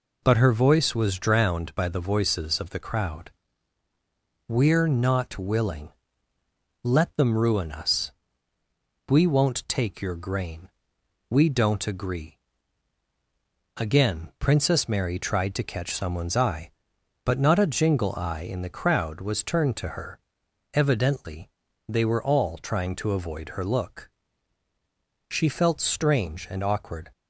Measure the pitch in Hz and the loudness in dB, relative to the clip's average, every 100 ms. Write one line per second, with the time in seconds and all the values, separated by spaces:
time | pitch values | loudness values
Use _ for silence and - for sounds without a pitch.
0 | _ _ - 117 127 110 131 156 - 117 | _ _ 2 4 4 4 4 4 2 0
1 | 107 95 110 110 101 85 85 - 90 90 | -2 0 2 2 2 0 -4 -4 -2 -2
2 | 87 104 98 - 78 - 92 - - 113 | 0 0 0 -2 -4 -4 -4 -8 -4 -4
3 | 92 80 - _ _ _ _ _ _ _ | -4 -6 -16 _ _ _ _ _ _ _
4 | _ _ _ _ - 117 147 165 165 127 | _ _ _ _ -2 2 4 4 4 2
5 | 127 131 123 - 95 113 107 76 73 _ | 4 2 0 -6 -2 0 0 -4 -12 _
6 | _ _ _ _ _ _ _ _ 120 135 | _ _ _ _ _ _ _ _ 2 2
7 | 170 - 127 110 117 107 82 76 - - | 2 2 2 4 2 2 -2 -6 -4 -4
8 | - _ _ _ _ _ _ _ _ _ | -4 _ _ _ _ _ _ _ _ _
9 | - 139 175 135 139 123 - - 113 - | 2 4 4 4 2 0 -4 -2 -2 -4
10 | 98 85 90 95 87 80 92 _ _ _ | -6 -6 -4 -4 -4 -8 -18 _ _ _
11 | _ _ _ 127 160 127 107 107 - 95 | _ _ _ 4 4 4 2 2 -2 -4
12 | 98 87 78 _ _ _ _ _ _ _ | -4 -6 -8 _ _ _ _ _ _ _
13 | _ _ _ _ _ _ _ - 110 139 | _ _ _ _ _ _ _ -6 0 2
14 | 127 82 82 _ - 147 - 170 - 104 | 2 -2 -10 _ 2 4 4 0 0 0
15 | 90 90 - 95 98 - - 92 87 - | 0 -4 -2 0 0 -4 -6 -6 -6 -4
16 | 92 87 85 120 123 78 80 _ _ _ | -2 -2 -2 0 0 -2 -12 _ _ _
17 | _ _ - 131 139 175 196 - 160 139 | _ _ -2 2 4 4 2 2 2 2
18 | 98 - 87 80 90 92 90 - 175 143 | 0 -2 -4 -4 -6 -6 -8 -2 0 0
19 | 80 78 95 104 - 170 147 - 90 - | -2 -6 -4 -4 -2 0 0 -2 -6 -8
20 | 85 - _ _ _ _ _ - 143 113 | -12 -16 _ _ _ _ _ 0 2 2
21 | 127 143 - 78 - _ _ _ - 113 | 0 -2 -8 -14 -16 _ _ _ -4 0
22 | 113 117 135 143 90 85 - 101 92 90 | 2 0 0 0 0 -6 -4 -2 -2 -2
23 | 107 98 85 78 82 - 92 123 92 - | -2 -2 -4 -8 -8 -6 -2 -2 -4 -12
24 | - _ _ _ _ _ _ _ _ _ | -20 _ _ _ _ _ _ _ _ _
25 | _ _ _ - 156 - 170 160 - - | _ _ _ -2 -2 2 0 0 -2 0
26 | 151 139 85 80 - 95 98 104 - 82 | 2 2 0 -6 -8 -4 -2 -2 -4 -10
27 | 82 _ | -10 _